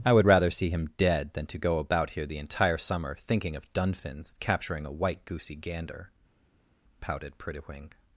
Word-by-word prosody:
"I 125 - +6
would 110 -3 +8
rather 95 -3 +8
see 90 +1 +4
him 80 -3 -3
dead 85 -6 +2
than 75 0 -6
to - - -9
go 85 -2 +1
about 75 - 0
here 75 - -5
the 75 +1 -8
entire 80 +3 +2
summer 80 -6 +1
thinking 100 -8 -2
of - - -15
Dunfin's 95 0 -3
capturing 75 -1 -1
a 75 - -9
white 90 +4 -3
goosey 75 - -6
gander!" 85 +1 -9 0.9
pouted - - -7
Prettywing. 70 +2 -12
85 Hz, 175 wpm, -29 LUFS, 75-90 Hz, 0.9 s, would